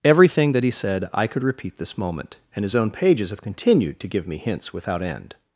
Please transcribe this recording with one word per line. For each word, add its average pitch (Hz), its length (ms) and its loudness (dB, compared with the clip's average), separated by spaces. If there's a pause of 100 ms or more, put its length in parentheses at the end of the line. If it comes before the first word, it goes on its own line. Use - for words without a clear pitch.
Everything 151 500 6
that 123 120 2
he 123 60 2
said 95 440 -4
I 110 140 0
could 127 160 -4
repeat 127 340 -6
this - 200 -8
moment, 87 400 -6 (160)
and 101 100 -4
his 98 120 -2
own 113 160 2
pages 120 380 0
have 101 120 -12
continued 110 580 0
to - 80 -10
give 92 200 -4
me 80 100 -6
hints 92 340 -6
without 90 300 -6
end. 71 360 -8 (180)